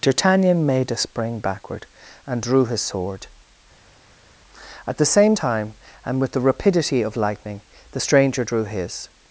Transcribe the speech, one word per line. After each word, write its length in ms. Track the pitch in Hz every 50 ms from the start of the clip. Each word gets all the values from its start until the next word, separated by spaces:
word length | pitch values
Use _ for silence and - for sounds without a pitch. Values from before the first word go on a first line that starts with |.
D'Artagnan 640 | - 139 127 - - 190 190 190 185 180 180 170 156
made 260 | 143 131 131 127 -
a 60 | 117
spring 420 | - - - _ - 113 117 117 110
backward 440 | - 98 95 95 - - - - - _ _ - - - - - _
and 160 | 143 127 120
drew 240 | 110 117 131 135 127
his 160 | 113 120 104
sword. 460 | - - - 95 90 98 98 95 - - - - _ _ _ _ _ _ - _ _ _ _ _ _ _ _ _ _ _ _ _ _ _ - - - - - - -
At 100 | - 135
the 80 | - 151
same 300 | 143 - 202 208 214
time, 420 | 220 208 - 131 113 110 107 107 107 - - - - - -
and 160 | - 127 131
with 100 | 135 127
the 100 | - 135
rapidity 640 | 123 135 131 - - 202 175 175 151 - 143 123
of 140 | 107 107 -
lightning, 440 | 117 107 104 107 - _ 104 104 101 - _ - - - -
the 100 | - 127
stranger 440 | - - 151 139 135 135 123 -
drew 240 | 120 - 120 113 110
his. 420 | 98 107 101 87 - - - - - _ _ _ _